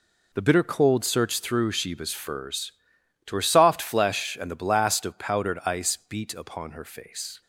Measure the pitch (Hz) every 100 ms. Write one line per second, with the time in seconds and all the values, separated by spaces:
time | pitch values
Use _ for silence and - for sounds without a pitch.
0 | _ _ _ - 101 165 165 - 143 127
1 | - 127 113 - - 120 113 - 92 80
2 | 78 - - 71 67 - - _ _ _
3 | _ _ - 98 - 165 165 - - 113
4 | 101 95 - - 90 85 92 107 110 -
5 | 95 - - 104 98 85 92 90 87 -
6 | _ 107 107 87 - - 78 78 76 -
7 | - - - -